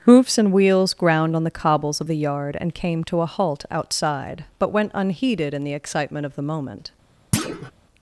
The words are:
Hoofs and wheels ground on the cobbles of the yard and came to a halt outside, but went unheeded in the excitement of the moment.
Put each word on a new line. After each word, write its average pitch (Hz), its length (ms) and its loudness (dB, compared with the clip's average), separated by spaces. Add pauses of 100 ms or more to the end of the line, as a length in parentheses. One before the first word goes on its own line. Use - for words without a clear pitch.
Hoofs 247 340 8
and 208 120 4
wheels 190 440 4
ground 160 400 2
on 160 80 0
the 165 80 -2
cobbles 151 500 0
of 151 80 -8
the 160 80 -2
yard 143 440 -4
and 165 140 -4
came 165 300 -4
to 175 160 -2
a 165 60 0
halt 160 440 -4
outside, 151 760 -4 (120)
but - 140 -2
went 208 220 0
unheeded 190 600 -2
in 143 100 -6
the 143 100 -6
excitement 147 500 -6
of 139 120 -8
the 143 60 -8
moment. 143 500 -8 (1120)